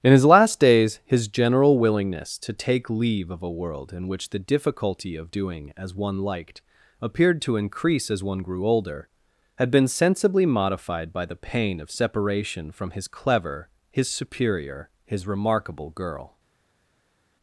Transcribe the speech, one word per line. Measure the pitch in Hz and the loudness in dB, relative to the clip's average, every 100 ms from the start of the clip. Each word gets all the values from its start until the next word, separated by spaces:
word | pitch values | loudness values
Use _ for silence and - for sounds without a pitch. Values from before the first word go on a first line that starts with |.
In | 131 | 8
his | 135 | 8
last | 143 185 220 - | 10 8 8 6
days | 131 117 110 - | 6 8 4 -2
his | _ 127 107 | _ 0 0
general | 120 120 127 143 131 | 0 2 4 4 4
willingness | 113 107 98 85 - - | 4 2 -2 -6 -10 -12
to | - | -10
take | 107 - 127 120 | -8 -2 -2 -2
leave | 110 117 104 87 | -2 -2 -2 -6
of | 90 | -8
a | 90 | -8
world | 85 87 73 65 | -6 -8 -8 -12
in | 87 92 | -10 -8
which | 92 - | -8 -8
the | 101 | -10
difficulty | 92 143 - - 104 90 95 | -2 0 0 -2 -4 -4 -8
of | 80 85 | -10 -8
doing | 101 95 82 71 - | -6 -6 -6 -12 -12
as | 95 | -12
one | 92 101 98 | -6 -6 -4
liked | 101 90 80 - _ _ _ _ | -4 -6 -10 -20 _ _ _ _
appeared | 117 - 175 165 | -8 2 2 2
to | - 110 | -2 -2
increase | 101 - 165 147 - | -2 -2 0 0 -2
as | 101 | -4
one | 98 95 | -4 -6
grew | 90 92 | -6 -4
older | 104 113 90 71 - _ _ _ _ - | 0 0 0 -12 -16 _ _ _ _ -4
had | 127 | 2
been | 135 131 | 4 4
sensibly | - 170 190 208 190 180 | 2 2 4 2 2 2
modified | 113 98 95 - 85 82 | 2 0 -4 -6 -6 -6
by | 90 | -8
the | 87 85 | -8 -10
pain | - 123 107 87 | -6 -4 -2 -4
of | 76 | -10
separation | - 117 107 101 101 101 - 78 | -4 -2 0 -2 -2 -4 -10 -12
from | - 92 | -10 -10
his | 98 - | -10 -12
clever, | - 135 117 80 71 - _ _ | -6 0 0 0 -12 -14 _ _
his | - 131 | -4 -4
superior, | - 135 - 117 92 69 67 - _ | -6 -10 -4 -2 -2 -6 -12 -16 _
his | _ 104 92 | _ -8 -6
remarkable | 98 110 110 104 78 76 | -2 0 0 -4 -14 -14
girl. | 80 90 71 65 _ _ _ _ _ _ _ _ _ _ _ | -10 -8 -10 -14 _ _ _ _ _ _ _ _ _ _ _